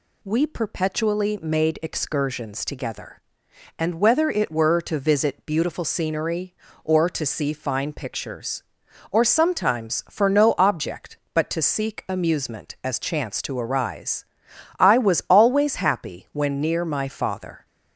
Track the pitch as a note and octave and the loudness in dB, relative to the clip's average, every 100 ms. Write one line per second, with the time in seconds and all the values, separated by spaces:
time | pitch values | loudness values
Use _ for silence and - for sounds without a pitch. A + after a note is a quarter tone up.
0 | _ _ G3 A3+ D#4 - A3 - F#3+ - | _ _ -2 0 0 -2 -6 0 -2 0
1 | A3 G#3 G#3 G#3+ D#3+ D#3 D#3+ D#3 D#3+ - | 0 0 0 -2 -2 2 2 0 -8 -8
2 | - C#3+ C#3 B2 A2 G2+ - C3 A#2+ G#2+ | -4 -2 -2 -4 -10 -8 -8 -6 -6 -6
3 | - - _ _ _ - - - E3+ E3 | -14 -20 _ _ _ -20 -20 -4 -4 2
4 | G#3 B3 D#4 G#3+ G#3 D#3 D#3 E3+ - D3+ | 2 4 2 0 0 2 4 2 0 -2
5 | C#3 C#3+ D3 - - D#3 E3+ - E3 - | 2 2 0 -4 -2 0 0 -2 -4 -2
6 | D#3+ D#3 D#3+ E3+ F#3 _ - - - D#3 | -2 -2 -2 -4 -6 _ -20 -14 2 4
7 | F3 - D3+ - D3 D3+ - C3 C#3+ D3 | 4 0 -6 -2 -2 -2 -2 -2 -2 -6
8 | C#3+ - A#2+ F2 - - _ _ _ - | -8 -8 -8 -10 -8 -10 _ _ _ -20
9 | - G#3+ A#3 D#4+ E4+ F4 E3 A#2+ A2+ - | -2 0 2 2 2 2 -2 -2 -6 -10
10 | - - G3 G3+ A3+ - G3 F3 - E2 | -10 -2 2 4 4 4 2 2 -8 -8
11 | - - _ - D#3 - - - G#3+ - | -14 -20 _ -2 -2 -2 -2 -2 -4 -6
12 | - F#3 E3+ D#3 C3 G#2+ D2+ - C3+ - | -6 -2 0 0 -2 -10 -12 -8 -6 -6
13 | - D#3 A2+ - - B2+ A#2 C3+ A2+ - | -4 -4 -4 -6 -6 -4 -2 -2 -2 -6
14 | - - _ _ _ - - - F#3+ A#3+ | -8 -8 _ _ _ -20 -20 2 4 6
15 | G#3+ E3+ - G3 A#3 C4+ D4 - E3 B2+ | 4 0 6 6 8 4 0 0 0 0
16 | G#2 F2+ _ D3 C#3+ C#3 D#3 E3 F3 C#3+ | -6 -12 _ -2 -2 0 0 0 -2 -4
17 | C3+ - A#2 G2+ - - _ _ _ | -4 -2 -2 -2 -8 -16 _ _ _